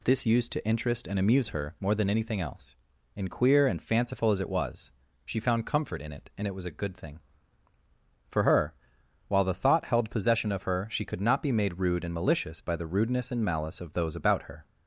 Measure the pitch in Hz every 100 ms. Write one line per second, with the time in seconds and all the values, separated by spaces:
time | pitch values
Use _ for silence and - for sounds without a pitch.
0 | - 127 113 120 117 - 110 113 120 120
1 | - 98 98 135 123 80 73 - 95 104
2 | 101 107 110 104 78 - - _ _ _
3 | _ - 95 - 127 143 139 117 - 113
4 | 120 110 113 98 95 92 65 - - _
5 | _ _ - 113 123 117 113 147 151 73
6 | 76 71 - - 104 95 90 - 101 90
7 | 80 78 _ _ _ _ _ _ _ _
8 | _ _ _ 107 110 139 73 _ _ _
9 | _ _ _ 98 92 90 131 156 - 120
10 | 113 117 104 117 107 98 - 90 107 -
11 | - 92 107 131 143 113 101 87 92 87
12 | 85 85 95 165 82 80 - 82 82 92
13 | 113 127 123 120 101 80 78 - 82 90
14 | 80 76 104 98 - 73 - _